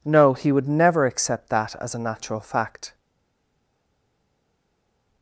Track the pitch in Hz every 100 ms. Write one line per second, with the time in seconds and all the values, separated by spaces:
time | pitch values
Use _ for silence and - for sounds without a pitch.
0 | 147 151 139 131 151 139 139 151 170 165
1 | 131 - - 117 _ 110 107 - 120 120
2 | 117 110 - 107 - - - - - _
3 | _ _ _ _ _ _ _ _ _ _
4 | _ _ _ _ _ _ _ _ _ _
5 | _ _